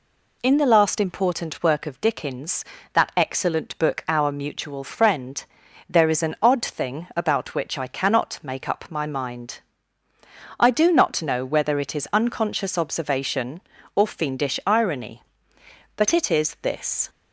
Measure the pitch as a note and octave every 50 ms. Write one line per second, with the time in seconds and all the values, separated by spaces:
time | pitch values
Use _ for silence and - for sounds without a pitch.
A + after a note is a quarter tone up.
0 | _ _ _ _ _ _ _ _ - B3+ C#4 D4 D4+ B3+ A#3 G#3+ G#3 G3 - -
1 | G#3 F#3 - - G3 F3+ E3+ - E3+ D#3+ - - - E3 D#3 D3 - D#3 C3 _
2 | - A3+ - - - C#3+ C3 B2 D3 F3 - - - - - - - _ _ E3+
3 | D#3 - _ F3+ E3 - - - - F3+ D#3+ D#3+ D3+ _ - _ E3 D3+ - -
4 | - - E3 D#3 D3 C#3+ C#3+ C#3+ C#3+ D3 - - - D#3 C#3+ C#3 C#3 - - -
5 | A3+ G#3+ F3 C#3 B2 B2+ C3+ - - _ _ _ _ _ _ - - - - E3+
6 | D#3+ D#3+ D#3+ - E3 D#3 - _ - A#3+ C4+ A#3+ - - - - C#3 B2+ B2+ D#3
7 | F3 - - E3+ E3 D#3+ D3 C3+ - - - D3 - - - D3 C3 C3 - -
8 | - G3+ G#3+ A3+ - _ - - - C#3 C3 C3+ - C#3 - _ - - E3 D3+
9 | D3+ D3+ C#3+ C3+ B2+ B2 B2 A#2+ A#2+ A#2+ - - _ _ _ _ _ _ _ _
10 | _ _ _ _ _ _ - - - - - - A#3+ B3+ A#3+ - D#4+ F4 F4 C#4
11 | - - - - E3 D3 B2+ B2 C3 C3 C#3+ D3+ D3+ D3+ D3 C#3+ C#3+ - - D3+
12 | - - - G#3+ A3+ A#3+ - - A3 G#3 G#3 - - F#3 - F3 E3 D3 - -
13 | D3 - C#3 C3+ C3+ - - C3+ A#2+ B2 D3+ F3+ _ _ _ - - - _ -
14 | G#3 G#3+ - - E3+ C#3 C3+ B2+ C#3+ C3+ - - - F#3+ G#3 A3+ A#3 F#3+ D3 B2+
15 | A2+ G#2+ A2 A#2 _ _ _ _ _ _ _ _ _ - - - _ _ _ -
16 | G#3+ - - F4 - - E3 D3+ D#3 - - _ - B2 G#2+ - - - - -
17 | - - _ _ _ _